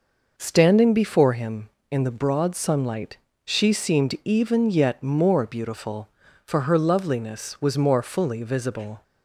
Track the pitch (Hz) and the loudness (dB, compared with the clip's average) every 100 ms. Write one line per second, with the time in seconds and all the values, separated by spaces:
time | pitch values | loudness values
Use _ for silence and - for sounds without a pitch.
0 | _ _ _ _ - 175 165 208 233 220 | _ _ _ _ 0 4 6 6 4 2
1 | 208 - 135 117 113 110 107 _ _ 143 | 0 4 4 2 -6 -8 -12 _ _ -2
2 | 131 117 139 139 175 175 - 147 127 110 | -2 -2 -2 0 -2 -2 -2 0 -2 -4
3 | - - _ _ - - 214 208 - 156 | -10 -16 _ _ -6 0 2 0 2 2
4 | 135 - - 220 233 226 226 170 135 - | 2 -2 -2 -2 0 0 2 2 2 0
5 | 135 147 175 175 110 117 113 110 113 107 | -4 2 2 2 -2 -6 -8 -8 -10 -10
6 | 107 _ _ _ - 160 135 170 160 190 | -12 _ _ _ -4 -4 2 2 2 0
7 | 185 123 110 107 - - 143 135 143 127 | 0 -4 -6 -12 -14 -4 -2 0 2 2
8 | - - 170 113 113 131 123 113 107 110 | 0 -4 -4 -4 -4 -4 -4 -8 -10 -14
9 | _ _ | _ _